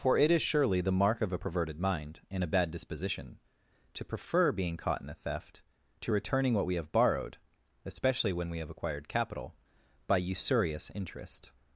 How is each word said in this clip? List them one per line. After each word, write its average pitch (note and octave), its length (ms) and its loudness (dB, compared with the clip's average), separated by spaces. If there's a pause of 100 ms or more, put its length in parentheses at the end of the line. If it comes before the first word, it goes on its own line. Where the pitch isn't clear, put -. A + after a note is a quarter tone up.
For C3 160 4
it D3+ 140 6
is E3+ 100 4
surely A2 400 2
the F2+ 100 2
mark G2 300 4
of F#2+ 100 0
a F#2 60 -2
perverted E2 420 -2
mind D#2 520 -4
and F#2 140 0
a - 20 0
bad E2+ 240 2
disposition, D#2 680 -6 (540)
to - 100 -8
prefer E3 480 0
being F2 240 -2
caught - 260 -2
in C#2+ 60 -10
a D2+ 60 -8
theft - 500 -6 (380)
to A#2 100 -2
returning B2+ 420 0
what G2 140 2
we F2+ 80 0
have D#2+ 180 -4
borrowed, E2 460 2 (440)
especially - 480 -2
when E2+ 200 -2
we E2 80 -4
have D#2 100 -6
acquired D2+ 400 -6
capital, - 460 -4 (520)
by G2 120 4
usurious F2+ 760 0
interest. - 560 -8 (240)